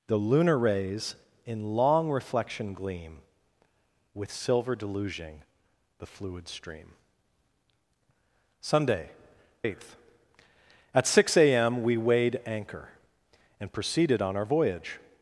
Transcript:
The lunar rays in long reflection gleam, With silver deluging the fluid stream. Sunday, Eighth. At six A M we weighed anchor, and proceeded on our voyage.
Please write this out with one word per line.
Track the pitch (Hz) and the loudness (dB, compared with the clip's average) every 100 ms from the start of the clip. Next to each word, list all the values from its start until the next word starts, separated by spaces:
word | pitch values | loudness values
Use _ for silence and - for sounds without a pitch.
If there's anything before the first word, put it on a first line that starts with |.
| - | 0
The | 107 | 0
lunar | 104 143 170 139 | 2 4 4 4
rays | 117 98 95 104 - - _ _ | 2 0 -2 -6 -8 -12 _ _
in | - 110 107 | -10 -8 -4
long | 110 135 156 160 | 2 4 4 2
reflection | 135 - 123 110 - 107 | -4 -2 -4 -4 -8 -10
gleam, | 92 95 90 82 76 _ _ _ _ _ _ _ _ _ | -6 -8 -8 -12 -18 _ _ _ _ _ _ _ _ _
With | 101 101 | -12 -10
silver | - - 123 120 | -8 0 0 0
deluging | 117 104 98 101 85 80 78 - _ _ _ _ _ | -6 -6 -6 -6 -8 -12 -16 -20 _ _ _ _ _
the | |
fluid | 98 - 98 90 85 | -20 -12 -12 -12 -14
stream. | - - 80 85 - _ _ _ _ _ _ _ _ _ _ _ _ _ _ _ _ | -16 -14 -16 -20 -20 _ _ _ _ _ _ _ _ _ _ _ _ _ _ _ _
Sunday, | - 151 139 98 76 - - _ _ _ | 0 0 2 -2 -6 -18 -20 _ _ _
Eighth. | 117 90 - - _ _ _ _ _ _ _ _ _ | -8 -8 -18 -20 _ _ _ _ _ _ _ _ _
At | 135 - | 0 6
six | - 202 180 | 4 6 6
A | 151 | 6
M | 123 117 123 | 6 4 2
we | 113 117 | 0 2
weighed | 113 120 120 123 | 4 4 2 -2
anchor, | 113 107 101 80 - - _ _ _ _ _ _ | -6 -8 -8 -14 -16 -20 _ _ _ _ _ _
and | 101 | -8
proceeded | - - - 160 113 | -6 -4 0 2 2
on | 95 | 0
our | 98 | -2
voyage. | 107 151 131 87 - - - _ | 0 2 0 -2 -10 -16 -20 _